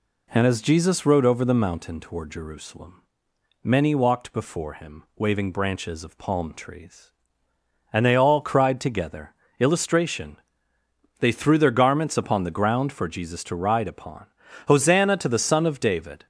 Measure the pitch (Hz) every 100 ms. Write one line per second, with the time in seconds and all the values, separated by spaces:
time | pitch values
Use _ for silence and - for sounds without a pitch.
0 | _ _ _ - 123 117 143 165 175 175
1 | 143 147 123 120 123 123 98 82 - 80
2 | - 85 76 85 78 76 - - 82 _
3 | _ _ _ _ _ _ - 131 151 147
4 | 123 123 - 113 - 87 76 76 78 78
5 | _ _ 107 104 98 90 98 95 - 80
6 | 90 _ - 92 82 - - 82 82 -
7 | _ _ _ _ _ _ _ _ _ 110
8 | 123 123 135 151 143 139 131 131 139 104
9 | 82 78 76 _ _ _ 127 170 - 170
10 | 170 - 76 - _ _ _ _ _ _
11 | _ _ 123 113 143 156 147 117 127 143
12 | 156 - - 104 87 82 104 120 139 -
13 | 87 85 85 82 - 87 98 113 95 73
14 | 87 80 - _ _ - - 143 160 185
15 | 196 196 143 117 - 156 165 139 113 87
16 | 76 69